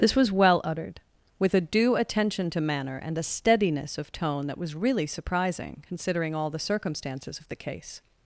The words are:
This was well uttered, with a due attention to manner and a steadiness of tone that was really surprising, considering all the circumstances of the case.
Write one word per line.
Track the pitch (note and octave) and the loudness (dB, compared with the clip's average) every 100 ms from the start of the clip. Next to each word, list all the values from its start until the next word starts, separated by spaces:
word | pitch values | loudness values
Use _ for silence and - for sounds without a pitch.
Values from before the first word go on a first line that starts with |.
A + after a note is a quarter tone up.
This | A3 | 4
was | C4 A#3+ | 4 4
well | F#3+ F#3+ F3 | 6 6 6
uttered, | - D#3+ D#3+ - _ _ _ _ | 2 -6 -8 -12 _ _ _ _
with | F#3+ | 2
a | F#3+ | 4
due | E3 G#3+ A#3+ | 4 4 4
attention | A#3 A#3 G#3+ G#3+ - F3 | 4 2 0 0 0 -2
to | E3+ | 0
manner | D#3 C#3+ C3+ C3 | 0 -2 -4 -6
and | D3 D#3+ | -4 -4
a | |
steadiness | D#3+ - A3 A3+ G3 D3 C3+ - | -4 0 4 4 4 0 -4 -8
of | D3+ | -10
tone | - D#3+ C#3+ C#3+ | -4 -2 -2 -4
that | - | -6
was | E3+ | -8
really | D3+ A3+ A#3+ | -2 0 0
surprising, | D3+ - - F3+ F#3 E3+ - G2+ - | -2 -6 -4 -2 -2 -4 -10 -12 -12
considering | F3+ - E3+ D#3+ | -6 -2 -2 -2
all | D#3 D#3 | -2 -4
the | D3+ | -4
circumstances | - G#3 F3+ D3+ C#3 C3+ - C#3 | -2 -2 -2 -6 -8 -8 -10 -14
of | - | -12
the | |
case. | - - F3 - - _ _ | -10 -8 -10 -12 -18 _ _